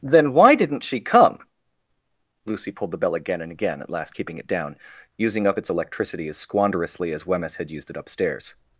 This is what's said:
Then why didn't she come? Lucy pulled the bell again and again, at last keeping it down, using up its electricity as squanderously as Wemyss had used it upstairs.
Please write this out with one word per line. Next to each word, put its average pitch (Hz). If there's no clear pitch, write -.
Then 147
why 220
didn't 143
she 127
come? -
Lucy 104
pulled 98
the 92
bell 85
again 85
and 82
again, 82
at -
last 78
keeping 82
it -
down, 80
using 107
up 98
its 104
electricity 85
as 76
squanderously 90
as 76
Wemyss 90
had 76
used 73
it 76
upstairs. -